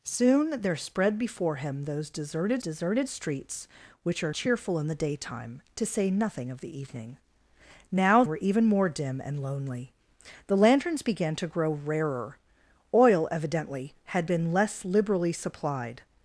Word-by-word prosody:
Soon 275 +3 +3
there 185 -4 0
spread 200 +7 0
before 185 -9 -2
him 140 0 -6
those 150 0 -5
deserted 165 - -3
deserted 200 - -2
streets, 150 - -6 0.4
which 175 0 -2
are 155 -3 -2
cheerful 230 -3 -1
in 150 0 -3
the 160 - -3
daytime, 135 -5 -6 0.2
to 225 - -1
say 195 -3 0
nothing 190 - -2
of 130 0 -11
the 145 - -11
evening. 130 -2 -12 0.8
Now 195 +6 +7
were 155 -11 0
even 210 +4 +3
more 195 -3 +4
dim 135 -3 -5
and 140 +2 -6
lonely: 135 -2 -7 0.5
the 200 - +3
lanterns 275 - +5
began 175 -10 -1
to 180 - -3
grow 160 -1 -1
rarer, 150 -5 -3 0.6
oil, 220 -9 +8
evidently, 155 -4 -4
had 180 -4 -1
been 165 -1 0
less 205 +3 +1
liberally 190 -3 +2
supplied. 140 -9 -6
165 Hz, 150 wpm, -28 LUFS, 145-205 Hz, 0.8 s, oil